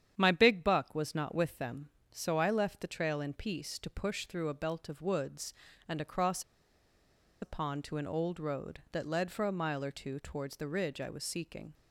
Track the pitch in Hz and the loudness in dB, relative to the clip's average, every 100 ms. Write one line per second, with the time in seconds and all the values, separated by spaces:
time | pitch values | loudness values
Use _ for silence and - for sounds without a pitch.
0 | _ - 185 175 226 190 202 175 - 156 | _ 4 6 10 8 8 4 4 4 -2
1 | 151 160 151 165 165 - 127 123 147 _ | 0 -2 0 0 0 0 -4 -4 -12 _
2 | _ - - 160 170 220 202 - 170 - | _ -6 0 4 4 4 0 -2 -8 -2
3 | 160 147 147 143 220 160 - - - - | 0 0 -2 -4 -4 -4 -6 -8 -8 -4
4 | 196 - - 180 156 143 160 165 - 143 | -4 -4 -6 -4 -4 -2 -4 -4 -8 -6
5 | 170 180 135 143 - - - - - 156 | 0 0 -2 -6 -12 -12 -20 -20 -6 -6
6 | 151 - 180 180 - _ _ _ _ _ | -4 2 2 2 -8 _ _ _ _ _
7 | _ _ _ _ - - 147 143 - 151 | _ _ _ _ -10 -4 -2 -2 -4 -6
8 | 143 160 170 170 151 139 - - - 165 | -2 0 -2 -2 -4 -4 -6 -12 -6 -6
9 | 147 160 185 - 208 185 160 143 139 - | -2 0 0 0 0 0 0 0 -4 -6
10 | 139 139 - 147 139 - 147 180 170 135 | -8 -8 -6 -6 -6 -6 -4 0 -2 -2
11 | 135 151 - 175 160 - 156 - _ | -8 -6 -6 -6 -6 -12 -14 -18 _